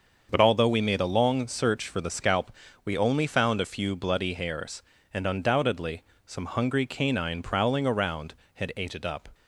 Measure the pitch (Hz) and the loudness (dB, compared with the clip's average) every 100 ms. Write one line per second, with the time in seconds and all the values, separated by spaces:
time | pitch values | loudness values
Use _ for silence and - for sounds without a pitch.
0 | _ _ _ 107 110 110 117 113 107 95 | _ _ _ 4 6 6 4 4 2 0
1 | 90 101 123 131 120 - 120 107 - 98 | 2 4 2 0 -4 -2 0 0 -4 -6
2 | 85 - 104 92 - - - - - 92 | -6 -2 2 2 0 -14 -20 -12 -6 0
3 | 110 143 151 131 117 107 90 - 98 95 | 2 2 2 2 4 2 -2 -2 -4 -2
4 | 90 92 92 87 87 78 - - _ _ | 0 0 -2 -4 -4 -6 -8 -14 _ _
5 | _ 98 95 92 101 131 127 87 82 82 | _ -4 -2 0 2 2 2 -2 -4 -6
6 | _ _ - - 85 - 123 135 131 - | _ _ -14 -10 -4 -2 0 0 -2 -2
7 | 139 117 82 85 - 98 113 139 135 104 | 0 0 -2 -4 -2 2 2 2 0 0
8 | 95 80 78 - _ - 92 - 90 85 | 0 -2 -8 -14 _ -8 -8 -6 -8 -6
9 | 87 71 - - | -6 -8 -12 -20